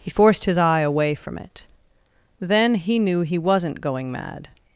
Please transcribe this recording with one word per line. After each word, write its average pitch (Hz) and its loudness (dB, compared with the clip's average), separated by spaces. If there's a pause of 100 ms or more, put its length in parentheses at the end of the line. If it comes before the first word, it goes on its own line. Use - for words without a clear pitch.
He - -10
forced 208 4
his 180 0
eye 165 4
away 147 0
from - -12
it. - -16 (760)
Then 214 2
he 208 0
knew 180 0
he 170 -2
wasn't 175 0
going 131 -4
mad. - -12 (260)